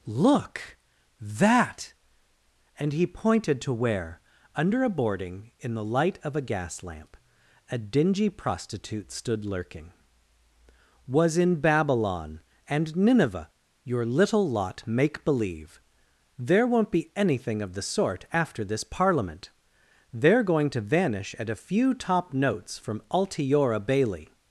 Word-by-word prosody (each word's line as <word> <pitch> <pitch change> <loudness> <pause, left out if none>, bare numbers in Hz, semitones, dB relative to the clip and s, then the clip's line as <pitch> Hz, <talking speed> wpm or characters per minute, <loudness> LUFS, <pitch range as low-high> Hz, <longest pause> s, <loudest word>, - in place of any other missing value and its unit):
Look! - - +1 0.4
THAT" 205 - +2 0.9
and 150 +1 -2
he 170 +5 +2
pointed 205 - +1
to 135 - -3
where 100 -9 -3 0.4
under 195 - +1
a 260 - +2
boarding 105 - -4
in 120 -3 -6
the 110 - -5
light 135 - 0
of 150 0 -6
a 150 - 0
gas 90 -9 -6
lamp 80 -4 -15 0.5
a 125 - -4
dingy 155 - +1
prostitute 105 - -7
stood 110 -3 -4
lurking 90 -4 -8 1.2
"was 160 +5 +3
in 180 -3 +3
Babylon 110 - +1 0.3
and 155 +2 -2
Nineveh. 185 - +3 0.3
Your 120 -1 -2
little 200 - +3
lot 100 -5 -4
make 130 +7 0
believe 100 - -3 0.6
there 180 - +3
won't 235 -4 +2
be 165 -4 -1
anything 130 - 0
of 95 -3 -8
the 100 0 -7
sort - - -1
after 160 -9 -1
this 110 +2 -4
Parliament! 150 - -1 0.6
They're 155 - +5
going 155 - +2
to 120 - -3
vanish 110 - 0
at 115 -2 -7
a 115 -3 -6
few 245 +8 +2
top 180 - -1
notes 135 -2 -2
from 110 -1 -8
Altiora 145 - +1
Bailey! 110 - 0
135 Hz, 130 wpm, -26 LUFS, 105-175 Hz, 1.2 s, They're